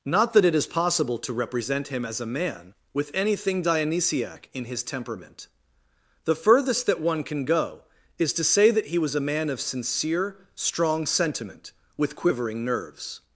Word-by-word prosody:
Not 215 +11 +2
that 210 -4 +8
it 170 -3 +4
is 150 - +2
possible 165 -8 +1
to 125 - -5
represent 125 +4 -3
him 125 -3 -4
as 115 0 -4
a 120 - -5
man 115 - -5 0.2
with 145 +1 -3
anything 195 -1 0
Dionysiac 165 0 0
in 125 -2 -6
his 125 0 -4
temperament. 120 -8 -9 0.8
The 160 - +2
furthest 245 - +4
that 200 - +2
one 160 -1 -1
can 140 0 -5
go 165 +2 0 0.4
is 165 -3 +2
to 165 - -1
say 205 +7 +7
that 215 -6 0
he 170 +4 -2
was 150 -4 0
a - - +2
man 150 +2 -1
of 135 -4 -4
sincere 165 - -1 0.2
strong 160 -1 0
sentiment 145 - -1 0.3
with 150 0 -1
quivering 120 -8 -1
nerves. 125 -1 -5
155 Hz, 170 wpm, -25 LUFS, 125-175 Hz, 0.8 s, that